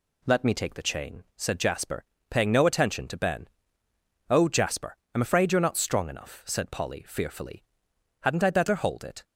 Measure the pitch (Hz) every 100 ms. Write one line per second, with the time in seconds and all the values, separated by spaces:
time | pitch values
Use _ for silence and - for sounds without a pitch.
0 | _ _ - 123 123 101 87 - - 78
1 | 69 85 - - - 92 110 - - -
2 | _ _ _ 123 107 120 170 - 127 -
3 | 65 92 95 64 - _ _ _ _ _
4 | _ _ _ 135 170 - 101 - - -
5 | _ 120 120 175 160 180 170 - - 110
6 | 82 67 - - - - 92 - 69 67
7 | - - 78 - 69 - _ _ _ _
8 | _ _ 135 165 190 180 175 208 95 62
9 | - - _